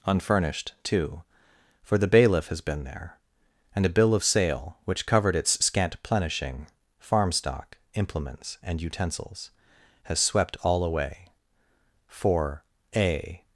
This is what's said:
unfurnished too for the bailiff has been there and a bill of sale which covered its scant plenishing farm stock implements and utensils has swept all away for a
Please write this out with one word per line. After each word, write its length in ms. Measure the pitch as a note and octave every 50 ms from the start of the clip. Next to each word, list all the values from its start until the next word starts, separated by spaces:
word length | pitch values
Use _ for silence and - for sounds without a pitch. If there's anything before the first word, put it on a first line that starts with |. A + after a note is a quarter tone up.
| _
unfurnished 680 | G2 G2 F#2 - - G#2+ G2 F2 D2+ - - - - - _
too 400 | _ - G#2+ F#2 D#2 C#2+ - D#2+ - _ _ _ _ _ _ _ _ _ _ _ -
for 160 | - G#2+ G2+
the 80 | G2+
bailiff 400 | F#2+ G#2+ A#2 B2 A2 F#2+ D#2+ -
has 120 | - E2+ E2
been 260 | - D2+ D2 D2 C#2
there 340 | C2 - - - - - _ _ _ _ _ _ _ _ _ _ _ _
and 100 | G#2 F#2+
a 100 | F#2 F2
bill 200 | G#2 A2 A2+ A2
of 80 | G2+ -
sale 540 | - - A2 F#2 E2 C#2 B1 - - - _ _
which 200 | - F#2+ - -
covered 300 | - A#2 G#2+ G2+ G2 F2
its 280 | D#2+ - - - - -
scant 380 | - - G2 F#2 E2 - -
plenishing 640 | - - A2+ A2 F2 D#2 - - D2+ C2+ B1+ C2 C#2+ - _ _ _ _ _
farm 340 | _ - - A2+ G#2+ G2+ F2+
stock 460 | E2 - - C#2 C2 C2 - _ - _ _ _ -
implements 640 | G#2+ G2+ - - E2 D2 C2 C2 - - - - _ -
and 180 | F2+ E2+ D#2+
utensils 680 | E2+ E2 - - F#2 E2+ - - - - - - - - _ _ _ _ _ _ _ _ _ _ _
has 160 | - E2 -
swept 380 | - - - G#2 F2+ - - - -
all 200 | F2+ F2 F2 F2
away 480 | E2+ E2 D#2 C#2+ C#2 C2+ - - - _ _ _ _ _ _ _ _ _ _ _ _ _ _ _
for 580 | _ - - - G2+ F2+ E2 D2+ C#2+ C#2+ D2 _ _ _ _ _ _ -
a 480 | A2 G2+ F2+ D#2+ C2+ - A#1 E2+ - _ _ _